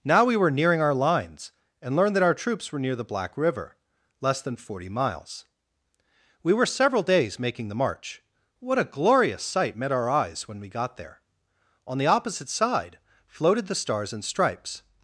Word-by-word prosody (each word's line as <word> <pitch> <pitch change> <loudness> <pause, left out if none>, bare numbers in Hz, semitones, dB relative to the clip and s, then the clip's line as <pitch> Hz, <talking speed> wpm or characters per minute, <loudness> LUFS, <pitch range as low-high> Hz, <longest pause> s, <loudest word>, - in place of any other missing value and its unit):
Now 230 - +6
we 245 -2 +2
were 185 -5 +4
nearing 160 +4 +3
our 145 -2 +3
lines 130 - -1 0.3
and 125 +2 -5
learned 195 +3 +3
that 195 - +4
our 175 -1 +6
troops 230 +5 -5
were 150 - -5
near 130 -1 -2
the 120 -1 -7
Black 95 0 -6
river, 165 +3 -2 0.4
less 135 0 0
than 135 -3 -7
forty 105 -6 -12
miles. 130 +6 -4 1.0
We 175 - +3
were 250 +4 +4
several 260 -5 +3
days 175 - +2
making 120 -2 -5
the 105 - -9
march. 135 +3 -4 0.4
What 260 0 0
a - - +2
glorious 230 - +3
sight 185 - -1
met 135 +5 -4
our 125 -2 0
eyes 150 +2 -1
when 105 -2 -13
we 100 - -14
got 120 +4 -5
there! - - -16 0.6
On 130 - -6
the 135 +2 +1
opposite 225 - +1
side 220 - -1 0.3
floated 190 +7 +1
the 195 - -4
stars 105 - -3
and 105 -2 -9
stripes. 100 +1 -2
140 Hz, 190 wpm, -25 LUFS, 120-190 Hz, 1.0 s, Now